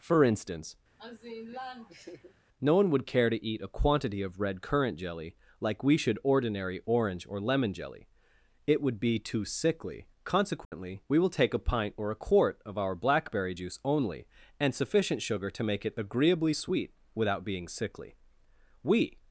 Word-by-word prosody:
For 165 -3 +6
instance, 95 - 0 1.9
no 145 +5 +5
one 195 -2 +6
would 135 -2 +1
care 120 -2 +3
to 115 -2 -2
eat 110 -2 -4
a - - -7
quantity 130 -2 +1
of 95 -1 -7
red 100 -3 -3
currant 140 -3 0
jelly 85 -1 -9 0.2
like 110 -1 -3
we 145 +3 +6
should 150 - 0
ordinary 105 -9 +1
orange 105 -7 0
or 100 0 -6
lemon 125 -2 +1
jelly - - -12 0.6
it 150 0 +4
would 130 -7 -1
be 115 0 +1
too 105 0 -4
sickly; 160 - -2 0.2
consequently 100 - -2
we 145 +4 +4
will 190 +2 +4
take 175 - +2
a - - +1
pint 105 -4 -2
or 105 -1 -4
a - - -5
quart 200 - +3
of 105 - -11
our 95 -2 -1
blackberry 90 +1 +1
juice 90 0 -9
only 135 - -1 0.3
and 140 -3 +2
sufficient 190 -7 +1
sugar 100 -3 -2
to 115 - -6
make 105 -1 -2
it 110 - -2
agreeably 155 - +3
sweet 155 +5 -1 0.2
without 105 -3 -1
being 95 -5 -6
sickly. - - -7 0.7
We - - +2
110 Hz, 165 wpm, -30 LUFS, 95-145 Hz, 1.9 s, For